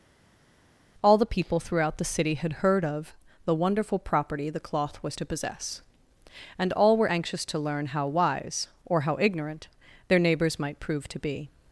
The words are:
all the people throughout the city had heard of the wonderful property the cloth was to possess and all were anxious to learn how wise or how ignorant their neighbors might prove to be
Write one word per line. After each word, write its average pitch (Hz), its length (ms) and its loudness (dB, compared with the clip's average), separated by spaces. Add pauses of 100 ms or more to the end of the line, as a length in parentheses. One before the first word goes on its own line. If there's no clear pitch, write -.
(1040)
all 208 140 8
the 220 100 2
people 170 320 0
throughout 160 380 -2
the 180 60 -4
city 156 300 0
had 156 200 -2
heard 190 300 2
of 151 300 -6 (320)
the 165 80 2
wonderful 190 460 0
property 147 500 -2
the 156 100 -6
cloth 147 440 -4
was 151 120 -6
to 165 100 -6
possess - 560 -8 (760)
and 185 140 0
all 214 240 6
were 220 160 2
anxious 170 380 -4
to 160 120 -6
learn 147 280 -4
how 143 200 -2
wise 156 600 -2 (160)
or 165 160 2
how 147 180 0
ignorant 156 500 -2 (400)
their 185 100 6
neighbors 165 400 2
might 147 220 -6
prove 151 280 -4
to 143 100 -10
be 143 320 -6 (220)